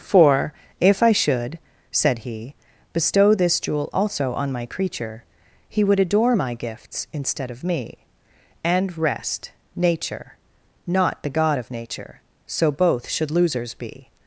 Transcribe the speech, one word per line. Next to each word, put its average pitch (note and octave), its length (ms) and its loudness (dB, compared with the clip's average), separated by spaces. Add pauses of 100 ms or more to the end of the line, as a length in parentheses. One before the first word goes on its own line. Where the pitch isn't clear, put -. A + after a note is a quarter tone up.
For, D3 500 4 (300)
if A#3+ 220 4
I A#3 80 6
should, C3 480 0 (320)
said B2 280 0
he, A#2 360 -8 (380)
Bestow G3+ 400 4
this F3+ 280 0
jewel D3 320 -4
also D3 400 -2
on C#3 180 -2
my A#2+ 140 -4
creature, A#2 580 -6 (460)
He G#3+ 140 0
would G3 160 4
adore G#3 360 2
my B2+ 220 -2
gifts - 560 -10
instead C3+ 400 -6
of B2 120 -10
me, E3 360 -4 (640)
And F3+ 340 0
rest - 540 -4 (240)
Nature, E3+ 580 -2 (540)
not F3+ 340 0
the D3 80 -4
God D3+ 300 0
of A#2+ 140 -8
Nature: - 500 -10 (240)
So - 240 0
both D3 400 0
should D3 220 -4
losers D3+ 420 0
be. - 340 -12 (180)